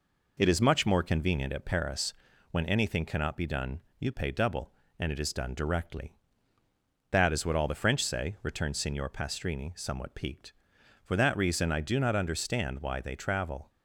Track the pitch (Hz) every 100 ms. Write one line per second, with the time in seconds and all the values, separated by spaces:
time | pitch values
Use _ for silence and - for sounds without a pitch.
0 | _ _ _ - 95 87 123 156 107 92
1 | 82 80 85 78 67 71 - 90 73 67
2 | - - _ _ _ 87 82 110 107 87
3 | 82 85 76 - 85 73 65 69 _ _
4 | 131 - 69 69 113 67 58 _ _ -
5 | 82 71 73 - 64 65 76 85 - 71
6 | 65 _ _ _ _ _ _ _ _ _
7 | _ 98 90 76 85 78 73 73 104 135
8 | - 60 73 104 90 - 76 71 76 71
9 | 69 - 73 - 92 69 73 87 - 67
10 | - - - 71 - _ _ _ - _
11 | _ 95 135 101 92 85 85 78 78 127
12 | 127 104 85 78 - 123 73 67 69 65
13 | 65 65 - 98 85 69 - _